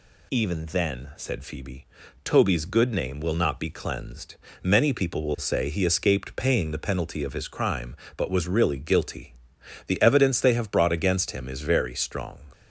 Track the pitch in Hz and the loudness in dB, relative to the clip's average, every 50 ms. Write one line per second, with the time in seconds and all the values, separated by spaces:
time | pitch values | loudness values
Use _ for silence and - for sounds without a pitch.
0 | _ - - _ - _ 135 120 113 92 87 80 80 76 90 90 85 78 65 62 | _ -20 -20 _ -10 _ -2 -2 0 0 -2 -4 -6 -4 -2 -2 -2 -2 -4 -8
1 | 65 69 69 - - - 65 58 65 - - 67 65 65 64 65 - _ _ - | -10 -14 -14 -12 -8 -8 -8 -8 -8 -10 -10 -10 -10 -10 -12 -14 -16 _ _ -20
2 | - - _ - _ - - 139 113 92 90 80 76 - - 117 123 131 113 87 | -20 -20 _ -12 _ 4 6 6 6 6 4 2 0 0 2 2 2 2 0 -2
3 | 65 65 69 73 78 82 78 82 87 78 67 - 80 78 - - - - 65 57 | -4 -4 -6 -4 -2 -2 0 0 0 -2 -2 -4 -6 -8 -8 -6 -6 -4 -4 -4
4 | 55 55 57 76 - - - _ _ - - - - 90 101 113 143 151 127 - | -6 -10 -12 -12 -14 -16 -18 _ _ -20 -20 -4 0 2 4 4 4 2 0 -2
5 | 95 82 - 80 76 76 73 - - - 71 64 65 73 76 98 92 85 - - | -4 -2 -2 -4 -2 -2 -4 -4 -2 -4 -2 -2 -2 -2 -2 0 0 0 0 2
6 | - 101 101 95 - - - - - 131 131 107 82 78 76 73 - - 98 92 | 4 2 2 2 0 -8 -10 -2 0 0 0 0 0 -2 -4 -4 -2 -2 -2 -2
7 | 82 - - 78 71 65 65 69 65 - - - 117 104 78 62 58 62 62 - | -2 -4 -4 -6 -4 -4 -4 -6 -8 -8 -6 -4 -4 -2 -2 -4 -6 -10 -12 -14
8 | - - - - 73 - 92 92 80 87 92 113 113 80 71 67 69 - 95 87 | -18 -20 -6 -6 -4 0 0 0 0 2 2 4 4 4 2 -2 0 2 2 2
9 | 78 - - - 60 - - - - _ _ _ - - - - - - 92 - | 2 0 -10 -12 -14 -14 -20 -20 -20 _ _ _ -20 -20 -20 -18 -4 -4 0 4
10 | 107 113 127 143 139 135 127 - - 131 117 120 113 101 - 95 85 85 85 80 | 6 6 6 6 4 4 2 4 4 4 4 2 -2 0 2 2 4 4 2 2
11 | 87 92 92 95 - - - 65 64 65 65 69 76 76 85 78 64 62 62 - | 2 2 2 2 -2 -4 -6 -8 -8 -8 -8 -6 0 2 2 2 2 -2 -4 -6
12 | - - - 69 57 53 50 - 71 71 - _ - - | -8 -6 -6 -8 -8 -8 -10 -14 -18 -20 -20 _ -20 -20